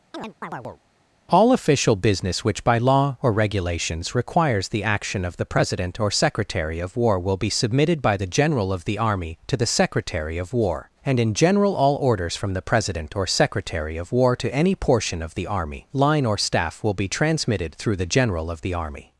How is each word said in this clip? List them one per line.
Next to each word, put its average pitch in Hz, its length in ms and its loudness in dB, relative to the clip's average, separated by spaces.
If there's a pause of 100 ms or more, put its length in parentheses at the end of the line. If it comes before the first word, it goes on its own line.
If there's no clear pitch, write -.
(1300)
All 214 200 6
official 147 420 4
business 95 500 0
which 104 200 0
by 117 160 2
law 135 400 2
or 120 120 2
regulations 87 800 -2
requires 117 540 0
the 104 140 -2
action 104 440 -2
of 85 100 -8
the 107 80 -4
President 95 560 -2
or 104 100 2
Secretary 82 680 -2
of 90 180 -6
War 113 220 2
will 95 180 0
be 104 140 -2
submitted 143 500 0
by 110 160 2
the 95 160 -4
General 139 400 2
of 92 140 -4
the 104 120 -2
Army 95 400 -2 (120)
to - 80 0
the 110 100 0
Secretary 82 680 -2
of 90 160 -6
War, 92 360 0 (160)
and 135 140 2
in 113 160 2
general 202 400 4
all 139 220 4
orders 107 400 0
from 98 160 -4
the 92 140 -4
President 82 500 -2
or 95 100 -2
Secretary 80 680 -2
of 87 160 -8
War 123 240 4
to - 180 -4
any 180 220 2
portion - 440 0
of 82 140 -10
the 87 120 -4
Army, 78 440 -6
line 139 360 2
or 104 100 0
staff, - 460 -2
will 104 100 0
be 98 140 -2
transmitted 127 680 -2
through 107 220 -2
the 87 160 -4
General 87 400 0
of 82 100 -8
the 90 140 -4
Army. 78 440 -8